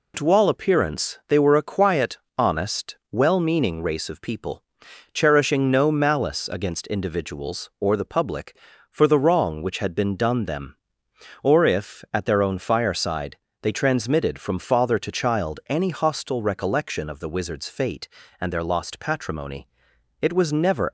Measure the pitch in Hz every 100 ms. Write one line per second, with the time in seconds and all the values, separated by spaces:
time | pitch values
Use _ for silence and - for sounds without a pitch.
0 | _ - 147 196 196 131 - 175 90 76
1 | - - _ 147 143 147 - - 202 165
2 | 123 - _ - 113 80 98 - - -
3 | _ 104 147 185 160 165 110 82 82 78
4 | - 78 - 113 76 - _ _ - -
5 | _ - 156 147 139 139 135 131 151 151
6 | 147 147 92 69 - 95 92 85 - 101
7 | 90 82 78 73 69 90 - _ 101 101
8 | 95 165 139 85 - _ - - _ -
9 | 151 147 151 175 95 78 87 - 98 85
10 | 101 95 117 123 90 73 67 _ _ _
11 | _ _ - - 131 156 156 92 - -
12 | - 107 101 104 98 92 - 117 117 85
13 | 92 78 71 - _ _ - - 139 127
14 | 110 156 - 71 - 92 - 120 123 113
15 | - - 123 113 80 78 - 147 190 147
16 | 156 147 - 127 104 95 95 127 - -
17 | 78 71 82 87 85 73 - - 127 76
18 | - - - _ 90 87 82 87 - -
19 | - 156 - 78 71 69 - _ _ _
20 | _ _ 160 170 165 151 175 147 87